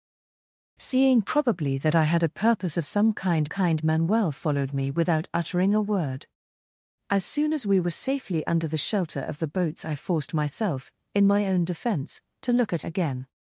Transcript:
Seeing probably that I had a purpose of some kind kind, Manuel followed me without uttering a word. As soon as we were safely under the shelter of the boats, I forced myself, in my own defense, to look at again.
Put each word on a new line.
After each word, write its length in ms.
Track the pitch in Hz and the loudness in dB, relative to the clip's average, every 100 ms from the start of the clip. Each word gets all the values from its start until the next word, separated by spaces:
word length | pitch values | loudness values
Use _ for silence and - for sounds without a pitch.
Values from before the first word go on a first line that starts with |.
| _ _ _ _ _ _ _ _ | _ _ _ _ _ _ _ _
Seeing 420 | - 262 269 254 | -4 2 4 4
probably 540 | - 294 277 185 143 135 | 2 0 2 0 0 0
that 180 | 156 165 | 2 2
I 80 | |
had 180 | 156 170 | 4 2
a 60 | 165 | 0
purpose 500 | - 226 226 175 - | 2 0 2 -2 -4
of 80 | 147 | -2
some 260 | 208 220 | 0 0
kind 380 | 214 185 165 151 | 0 0 0 0
kind, 360 | 196 180 156 | 0 0 2
Manuel 480 | 156 160 165 226 185 | 2 2 2 2 0
followed 420 | 139 160 143 135 | -2 -2 0 0
me 200 | 139 135 | -2 -2
without 360 | 151 170 160 160 | 0 0 0 0
uttering 400 | 170 160 180 190 | -4 -2 0 2
a 80 | 214 | 0
word. 460 | 202 202 147 131 - _ _ _ _ _ _ _ _ | 0 -2 -2 -6 -12 _ _ _ _ _ _ _ _
As 140 | 196 | -2
soon 280 | - 294 302 | -2 -2 0
as 140 | 311 196 | -2 2
we 140 | 196 | 2
were 100 | 170 | 2
safely 560 | - - 277 - 165 160 | -2 -4 -4 -2 -2 0
under 220 | 170 160 | 0 0
the 100 | 156 | -4
shelter 420 | - 208 170 143 | -2 -2 -2 -4
of 200 | 139 156 | -6 -4
the 80 | 151 | -4
boats, 360 | 185 170 - | -2 -2 -4
I 120 | 165 147 | -8 -8
forced 380 | - 165 - | -2 -2 0
myself, 580 | 156 147 - 214 135 - _ _ | -2 -2 -2 -2 -2 -8 _ _
in 140 | 202 196 | 2 4
my 220 | 202 196 | 4 2
own 160 | 185 | 0
defense, 580 | 170 170 240 175 139 - _ _ | 0 -2 -2 -2 -4 -12 _ _
to 100 | - | -2
look 200 | 240 226 | 0 0
at 100 | 165 | -2
again. 460 | 170 175 160 127 131 _ | -4 -2 -2 -2 -8 _